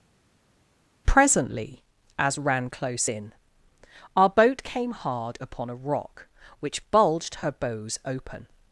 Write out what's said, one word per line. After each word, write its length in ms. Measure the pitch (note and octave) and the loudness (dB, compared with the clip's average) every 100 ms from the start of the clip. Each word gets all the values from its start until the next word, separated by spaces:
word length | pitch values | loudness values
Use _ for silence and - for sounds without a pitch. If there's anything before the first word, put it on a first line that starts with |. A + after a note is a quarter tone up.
| _ _ _ _ _ _ _ _ _ _ - | _ _ _ _ _ _ _ _ _ _ 4
Presently, 720 | C4+ C#4 - C3+ A2+ A2 B2+ _ _ _ - | 6 6 4 0 -6 -10 -14 _ _ _ -2
as 200 | C#3 D3 | -2 0
ran 320 | C#3+ C3 B2 | -2 0 -2
close 400 | - C3 B2 - | -6 -6 -4 -4
in, 260 | G#2+ G#2 _ _ _ _ _ _ - - - | -4 -10 _ _ _ _ _ _ -20 -4 4
our 120 | F#3+ | 4
boat 340 | A3 A3+ C4+ | 6 4 2
came 300 | - B3 B3 | -8 -6 -6
hard 440 | A3+ C#3+ B2 A2+ - | -6 -6 -4 -6 -10
upon 280 | C3 - A#2+ | -12 -10 -10
a 60 | |
rock, 520 | B2 C3+ C3+ - - - _ - _ | -8 -4 -4 -4 -20 -20 _ -20 _
which 300 | D3 - _ | -8 -8 _
bulged 440 | G#3+ G3 D#3+ - | 4 4 2 -6
her 160 | - D#3 | -6 -6
bows 480 | - B2+ A2 G#2+ - | -4 -6 -6 -8 -8
open. 440 | C3+ C3 - - - _ _ | -6 -8 -10 -16 -16 _ _